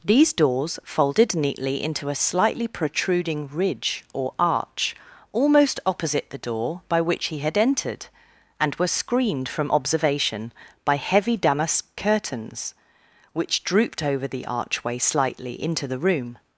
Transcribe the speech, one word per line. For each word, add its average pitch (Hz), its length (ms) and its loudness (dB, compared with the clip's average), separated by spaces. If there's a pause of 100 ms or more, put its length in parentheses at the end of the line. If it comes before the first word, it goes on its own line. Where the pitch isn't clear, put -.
These 247 300 6
doors 139 500 2
folded 156 520 2
neatly 139 480 -2
into 147 260 -4
a 143 60 -4
slightly 180 520 0
protruding 160 840 -2
ridge 147 540 -4 (100)
or 131 260 -4
arch - 560 0 (360)
almost 294 540 4
opposite 160 460 -2
the 135 80 -10
door 120 500 -4
by 170 120 4
which 165 260 -2
he 151 120 -6
had 151 160 -2
entered, 220 520 0 (520)
and 147 160 2
were 180 120 2
screened 185 600 0
from 147 220 -2
observation 143 880 0 (320)
by 143 100 4
heavy 202 400 2
damask 156 600 0
curtains, 160 760 -2 (600)
which - 320 -2
drooped - 360 0
over 139 260 -2
the 131 200 -6
archway 120 520 -4
slightly 131 640 -2
into 165 240 -2
the 127 140 -4
room. 135 400 0 (180)